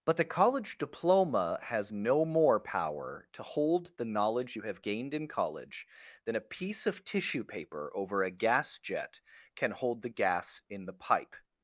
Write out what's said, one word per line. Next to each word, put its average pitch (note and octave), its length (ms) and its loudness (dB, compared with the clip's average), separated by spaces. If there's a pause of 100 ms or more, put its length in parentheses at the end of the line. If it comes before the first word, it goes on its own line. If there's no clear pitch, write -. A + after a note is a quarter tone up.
But D#3+ 140 4
the D#3+ 80 2
college A#3 540 2
diploma D3 800 2
has G#2+ 320 -2
no A#2+ 320 4
more D#3+ 340 6
power D2+ 760 -4
to - 80 -12
hold E3 560 0
the A#2+ 80 -2
knowledge A2+ 500 0
you G#2+ 80 -6
have G2 220 -8
gained A#2+ 320 -2
in D3+ 120 -4
college D#2 600 -4 (380)
than A#2 100 -2
a A2 60 0
piece - 440 -8
of - 180 -2
tissue D#3+ 400 -2
paper D2+ 520 -8
over G2 280 0
a F#2+ 60 2
gas A2 480 0
jet - 440 -8 (340)
can B2 160 0
hold A#2 320 -2
the B2 60 -4
gas F#2 600 -2
in G2 160 -10
the F2+ 80 -8
pipe. - 440 -2 (260)